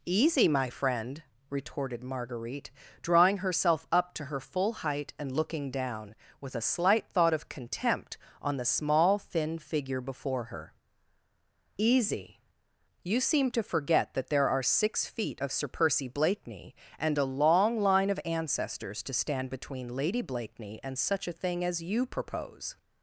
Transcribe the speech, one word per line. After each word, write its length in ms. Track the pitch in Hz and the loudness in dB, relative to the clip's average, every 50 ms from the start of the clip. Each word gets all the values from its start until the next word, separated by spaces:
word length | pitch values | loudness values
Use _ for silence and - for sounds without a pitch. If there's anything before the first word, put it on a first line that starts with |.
| _ | _
"Easy, 400 | 175 180 202 262 330 - 285 214 | 0 2 2 2 4 4 4 4
my 240 | 165 151 139 131 120 | 4 4 2 0 -2
friend," 500 | - - - 131 127 117 110 123 139 160 - _ _ _ _ _ | -4 -2 -2 0 0 0 -4 -6 -8 -10 -14 _ _ _ _ _
retorted 520 | 147 139 135 - - 151 139 127 123 117 123 | -6 -6 -6 -4 -6 -4 -4 -4 -4 -6 -6
Marguerite, 680 | 127 135 127 123 123 123 117 117 117 135 143 - - - - - - - - - | -6 -6 -6 -4 -6 -6 -6 -6 -6 -8 -8 -10 -14 -20 -18 -20 -20 -20 -10 -2
drawing 340 | 170 175 170 175 185 202 | 4 6 8 8 6 4
herself 480 | 185 180 190 170 - - 175 160 151 - _ | 2 -2 0 0 2 4 4 2 2 0 _
up 240 | - 180 180 - _ | 2 2 2 0 _
to 100 | - 147 | -12 -8
her 140 | 131 147 135 | -6 -6 -6
full 340 | - - - 180 190 214 220 | -6 -4 -2 0 0 0 -2
height 400 | - - 156 143 147 147 - _ - | -2 -4 -2 -2 -2 -6 -8 _ -6
and 120 | 147 135 | -6 -2
looking 380 | 127 143 156 - - 151 143 135 | 0 0 -2 0 -2 -4 -4 -4
down, 460 | 127 135 127 127 113 110 107 101 110 _ - - - _ | -2 -2 -2 -2 -4 -6 -8 -12 -16 _ -20 -20 -16 _
with 160 | - 131 - | -10 -4 -4
a 60 | 120 | -2
slight 460 | - - - - 175 185 214 226 - _ | 0 0 0 2 4 4 4 2 0 _
thought 240 | _ 190 170 165 160 | _ 4 4 4 4
of 140 | 151 - _ | 0 -2 _
contempt 680 | - 151 123 117 - - - 254 180 107 - _ - - - - - - | -10 -10 -8 -6 -6 -2 0 0 0 0 -2 _ -16 -18 -18 -20 -20 -4
on 160 | - 143 143 | -2 -2 -2
the 80 | 135 123 | 0 0
small, 540 | - - - 156 147 151 156 165 185 202 202 | 0 0 0 2 2 4 6 6 4 4 2
thin 400 | - - - 165 156 160 165 160 | -2 -2 -2 -2 0 0 -4 -6
figure 420 | - - 160 151 139 131 131 131 | -6 -2 -2 -2 -2 -2 -4 -4
before 440 | 123 135 127 - - 143 131 127 117 | -2 -6 -8 -6 -4 -2 -2 -2 -4
her. 280 | 113 - 80 78 - _ _ _ _ _ _ _ _ _ _ _ _ _ _ _ _ _ _ _ _ _ | -6 -8 -10 -10 -12 _ _ _ _ _ _ _ _ _ _ _ _ _ _ _ _ _ _ _ _ _
"Easy! 640 | - 214 226 247 262 220 - 131 101 92 - - _ _ _ _ _ _ _ _ _ _ _ _ _ _ | 0 2 4 4 4 2 2 -2 -4 -6 -12 -20 _ _ _ _ _ _ _ _ _ _ _ _ _ _
you 160 | 170 208 254 | -2 0 0
seem 320 | 254 - - 294 269 254 | 2 2 2 2 2 2
to 120 | - 233 208 | 0 -2 -2
forget 520 | - - 156 143 139 165 135 107 - - | 0 -2 -2 2 4 2 2 2 0 -4
that 140 | 135 127 - | -6 -2 0
there 200 | 151 143 139 - | 2 2 2 2
are 140 | 120 135 123 | 2 0 2
six 420 | - - - 214 214 - - - | 2 2 2 2 0 0 -2 -4
feet 340 | - - - 214 151 113 - | -4 -4 -4 -4 -4 -2 -4
of 100 | 139 135 | -4 -4
Sir 160 | - - - | -2 -4 -4
Percy 400 | 131 - - 165 151 - - 135 | -6 0 0 2 2 2 0 -2
Blakeney, 680 | 123 - 143 151 170 208 _ _ 123 110 - - 139 _ - - - - | -4 0 2 2 2 2 _ _ -12 -12 -10 -12 -16 _ -20 -20 -20 -8
and 220 | - 151 156 151 147 | -2 -2 0 2 2
a 60 | 139 | 0
long 560 | 135 131 135 147 156 165 180 202 226 240 226 | 0 0 2 4 4 6 4 4 2 2 2
line 300 | 202 196 190 190 196 202 | 2 4 4 4 2 2
of 100 | 196 190 - | -2 -2 -2
ancestors 800 | 165 165 165 160 156 - - 104 104 - - 113 95 107 - | -2 -2 -2 -2 -2 -2 -2 -2 -4 -4 -8 -8 -8 -8 -8
to 100 | - - | -6 -4
stand 360 | 127 - - - 143 131 131 127 | -4 -2 -2 -2 -2 -2 -2 -4
between 480 | 131 131 - - 139 131 127 120 123 | -6 -8 -8 -8 -8 -6 -6 -4 -2
Lady 240 | 131 139 170 202 247 | -2 -2 0 0 -2
Blakeney 580 | 208 - 127 123 117 - _ - 113 101 110 - | -4 -2 -4 -6 -6 -8 _ -10 -10 -8 -8 -8
and 160 | - 135 131 | -8 -6 -4
such 300 | - - - 196 190 - | -2 0 0 -2 -2 -2
a 60 | 180 | -8
thing 320 | 175 _ - 180 175 175 175 | -6 _ -4 -2 -2 0 -2
as 180 | 175 175 170 | -2 -2 -4
you 240 | 165 175 202 233 254 | -4 -2 0 0 0
propose." 680 | 254 - - - - - 113 - - - - - - - _ _ _ _ _ | 0 -2 -6 -4 -4 -4 -6 -6 -8 -10 -10 -10 -10 -10 _ _ _ _ _